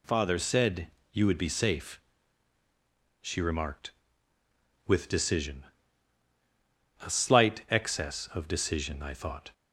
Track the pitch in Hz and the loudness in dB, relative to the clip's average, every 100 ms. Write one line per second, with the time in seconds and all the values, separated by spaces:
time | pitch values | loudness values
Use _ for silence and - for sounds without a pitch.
0 | - 113 95 87 - 127 117 95 90 _ | 2 2 2 0 2 2 2 -2 -10 _
1 | _ 104 104 90 87 - 113 80 - - | _ 0 2 2 -2 0 0 -2 -6 -20
2 | _ _ _ _ _ _ _ _ _ _ | _ _ _ _ _ _ _ _ _ _
3 | _ _ - - 85 80 78 73 - _ | _ _ -8 -4 -2 -2 -4 -8 -18 _
4 | _ _ _ _ _ _ _ _ - 90 | _ _ _ _ _ _ _ _ 2 2
5 | - 87 - 85 71 69 - _ _ _ | 2 -2 0 -2 -2 -12 -18 _ _ _
6 | _ _ _ _ _ _ _ _ _ _ | _ _ _ _ _ _ _ _ _ _
7 | - - - 127 110 - - 110 - - | -6 -4 6 8 8 2 -2 -2 0 -6
8 | 73 - - 92 78 85 - 80 73 71 | -6 -8 -8 -8 -4 -4 -2 -4 -4 -8
9 | 71 71 87 78 - _ _ | -10 -8 -10 -10 -16 _ _